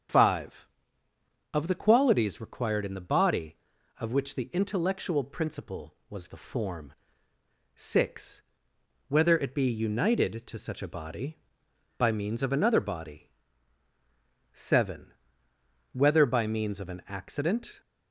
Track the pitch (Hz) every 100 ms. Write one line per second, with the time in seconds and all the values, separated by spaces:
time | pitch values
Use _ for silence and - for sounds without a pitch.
0 | _ 143 110 90 73 - _ _ _ _
1 | _ _ _ _ _ 151 160 180 - 233
2 | 277 135 107 - 110 - 113 107 98 95
3 | 90 151 190 107 80 _ _ _ _ -
4 | 113 131 135 - 120 175 202 190 175 196
5 | - 151 131 - 160 - - 90 76 _
6 | _ 104 82 - - 127 101 85 73 _
7 | _ _ _ _ _ _ _ - - 185
8 | 110 - - - _ _ _ _ _ _
9 | _ 143 160 165 131 139 131 113 110 107
10 | 180 214 98 110 - 110 - 101 90 87
11 | 78 87 139 - _ _ _ _ _ _
12 | 120 107 104 113 131 139 214 214 101 85
13 | 78 76 _ _ _ _ _ _ _ _
14 | _ _ _ _ _ - - 139 98 78
15 | 78 _ _ _ _ _ _ _ _ 127
16 | 143 156 135 123 107 110 107 101 92 90
17 | - 98 - - 147 233 - - _ _
18 | _